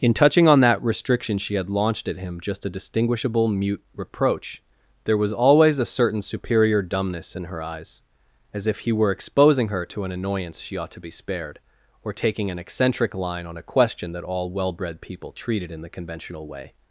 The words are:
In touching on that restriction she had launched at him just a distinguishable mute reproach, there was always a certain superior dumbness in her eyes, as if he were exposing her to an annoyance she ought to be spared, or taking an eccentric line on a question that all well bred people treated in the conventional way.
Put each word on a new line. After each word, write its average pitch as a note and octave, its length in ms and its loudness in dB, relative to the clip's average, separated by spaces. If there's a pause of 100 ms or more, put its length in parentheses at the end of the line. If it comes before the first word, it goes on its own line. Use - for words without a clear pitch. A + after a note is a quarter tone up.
In A#2 140 4
touching D#3 320 6
on C#3+ 140 8
that A#2+ 200 6
restriction A#2+ 560 0
she G2 160 -4
had F#2+ 160 -2
launched G#2 380 0
at F2 100 -4
him F2+ 240 -8
just - 240 -6
a F#2+ 60 -2
distinguishable A2+ 760 0
mute G2 360 -2 (120)
reproach, - 680 -4 (400)
there A2 140 2
was G#2 140 0
always C#3+ 460 6
a B2+ 80 0
certain G#2+ 380 0
superior A2 580 2
dumbness F#2 540 -4
in F#2 100 -6
her E2+ 160 -8
eyes, D#2+ 400 -10 (500)
as G2+ 140 -6
if G#2+ 140 0
he A#2+ 120 -2
were G#2+ 200 2
exposing C3+ 560 4
her G2 180 -4
to - 180 -8
an F#2 80 -6
annoyance F#2 480 -6
she - 180 -8
ought E2+ 120 -6
to - 100 -16
be E2+ 120 -12
spared, E2 480 -8 (440)
or G#2 100 -6
taking G#2+ 360 -2
an F2+ 80 -6
eccentric B2 560 -2
line F2 320 -4
on E2+ 120 -10
a - 120 -14
question A#2 440 2
that E2+ 100 -8
all F2+ 260 -4
well F#2 220 -2
bred E2+ 300 -8
people D#2+ 300 -12
treated F#2+ 400 -4
in D#2+ 120 -10
the E2+ 60 -12
conventional E2 580 -10
way. C2+ 260 -14 (160)